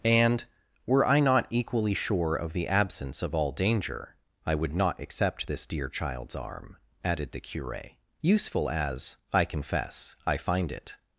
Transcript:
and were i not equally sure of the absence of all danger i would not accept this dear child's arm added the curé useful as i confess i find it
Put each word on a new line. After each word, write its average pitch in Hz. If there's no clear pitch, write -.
and 117
were 131
i 143
not 131
equally 117
sure 85
of 80
the 87
absence 92
of 80
all 73
danger 92
i 80
would 78
not 90
accept -
this 71
dear 71
child's 64
arm 52
added 85
the 65
curé 64
useful 151
as 71
i 90
confess -
i 76
find 87
it -